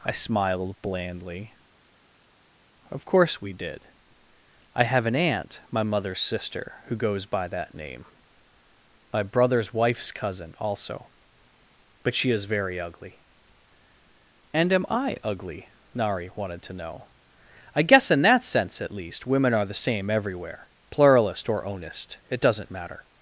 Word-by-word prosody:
I -, -, -2 dB
smiled 95 Hz, -3 st, 0 dB
blandly. 90 Hz, +1 st, -8 dB, 1.4 s
"Of 135 Hz, -, -10 dB
course 180 Hz, -4 st, +4 dB
we 100 Hz, -1 st, -10 dB
did. -, -, -11 dB, 0.8 s
I 125 Hz, -, +5 dB
have 125 Hz, 0 st, +2 dB
an 115 Hz, +3 st, 0 dB
aunt, 165 Hz, -2 st, -1 dB
my 110 Hz, -2 st, 0 dB
mother's 105 Hz, -3 st, -2 dB
sister, -, -, -2 dB
who 120 Hz, -, -4 dB
goes 100 Hz, -3 st, -2 dB
by 95 Hz, -3 st, -3 dB
that -, -, -8 dB
name. 65 Hz, 0 st, -13 dB, 1.1 s
My 105 Hz, -1 st, 0 dB
brother's 120 Hz, 0 st, +2 dB
wife's 115 Hz, +1 st, +1 dB
cousin, 85 Hz, -4 st, -7 dB
also; 105 Hz, -2 st, -5 dB, 1.0 s
but -, -, 0 dB
she 130 Hz, -, +3 dB
is 110 Hz, -4 st, +1 dB
very 100 Hz, -3 st, -3 dB
ugly." 85 Hz, -1 st, -11 dB, 1.3 s
"And 165 Hz, +4 st, +3 dB
am 185 Hz, +1 st, +3 dB
I 255 Hz, +4 st, -1 dB
ugly?" 105 Hz, -4 st, -8 dB, 0.2 s
Nari 100 Hz, -6 st, -3 dB
wanted 90 Hz, -4 st, -8 dB
to 95 Hz, -, -9 dB
know. 85 Hz, -3 st, -12 dB, 0.7 s
I 150 Hz, -, +3 dB
guess 250 Hz, +1 st, +9 dB
in 145 Hz, -3 st, +5 dB
that 245 Hz, +3 st, +7 dB
sense 250 Hz, -, +2 dB
at -, -, -6 dB
least, 90 Hz, -1 st, -7 dB
women 130 Hz, -2 st, +3 dB
are 105 Hz, -2 st, +2 dB
the 100 Hz, -, -10 dB
same 105 Hz, -3 st, +2 dB
everywhere 100 Hz, -5 st, -4 dB, 0.2 s
Pluralist 135 Hz, -6 st, +5 dB
or -, -, -1 dB
Onist, 95 Hz, -5 st, -8 dB
it -, -, -4 dB
doesn't -, -, +2 dB
matter. -, -, -12 dB
105 Hz, 140 wpm, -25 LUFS, 95-125 Hz, 1.4 s, guess